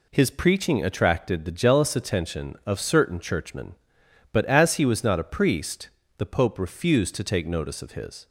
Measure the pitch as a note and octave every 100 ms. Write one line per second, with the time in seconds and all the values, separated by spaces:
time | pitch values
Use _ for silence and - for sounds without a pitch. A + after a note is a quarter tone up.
0 | _ - C3 - F3 G3 - B2 E2 -
1 | F#2+ F2 - F2 D#2+ E2 A#2+ C#3 D3 B2
2 | - G2 D#2+ D#2+ C#2 - - G2 - D#3+
3 | - F2 - E2+ - - G1+ F2+ _ _
4 | _ _ _ A2+ - C#3 E3 - C3 A2
5 | A2+ E2+ D#2+ - G3+ F2 - - - _
6 | _ _ - - A#2+ - F#2 - F3 C#3
7 | F#2 - G2+ F#2 D#2+ E2+ D2 - - -
8 | G#1+ - -